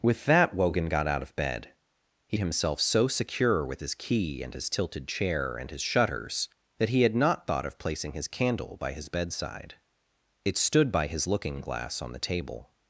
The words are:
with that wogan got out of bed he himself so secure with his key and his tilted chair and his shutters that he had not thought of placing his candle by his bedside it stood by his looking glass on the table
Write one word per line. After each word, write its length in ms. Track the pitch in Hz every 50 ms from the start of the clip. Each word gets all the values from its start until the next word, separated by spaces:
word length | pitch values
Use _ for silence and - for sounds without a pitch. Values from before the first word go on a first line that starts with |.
| -
with 220 | 120 117 - -
that 300 | 139 156 175 175 - -
wogan 340 | 90 90 87 85 90 82 82
got 180 | 80 76 76
out 140 | 76 71 69
of 140 | 67 - _
bed 380 | - 73 67 62 57 - - _ _ _ _ _ _ _ _ _ _ _
he 120 | _ - 107
himself 420 | 101 85 80 - - 80 73 -
so 280 | - - - 110 120 135
secure 560 | - - 110 - - - 127 120 107 82 71
with 160 | 65 67 -
his 160 | 73 71 -
key 460 | - - - 120 113 95 78 69 62
and 120 | 64 62 -
his 160 | 65 - -
tilted 380 | - - 92 82 - 78 65 -
chair 480 | - - 101 92 82 73 67 65 60
and 140 | 58 65 -
his 120 | - 71
shutters 680 | - - - 123 117 - 64 55 - - - - - - _ _ _ _ _ _
that 120 | 110 107
he 120 | 123 127
had 140 | 123 110 107
not 300 | 117 139 165 175 - _
thought 200 | - 82 67 65
of 120 | 71 - _
placing 340 | - 85 78 - - 76
his 160 | 71 73 71 -
candle 480 | - - 127 123 120 - - - -
by 160 | - - 67
his 160 | 67 76 71 -
bedside 680 | - 85 87 85 - - - - - - - - - _ _ _ _ _ _ _ _ _ _ _ _ _ _
it 120 | 98 92
stood 360 | - - - - 151 151 127
by 160 | 95 85 76 71
his 180 | 80 78 -
looking 340 | 90 101 101 - 78 69 69
glass 400 | 67 71 64 60 60 60 - -
on 120 | 67 60
the 60 | 62 64
table 520 | - - 90 87 76 55 57 57 - _ _ _ _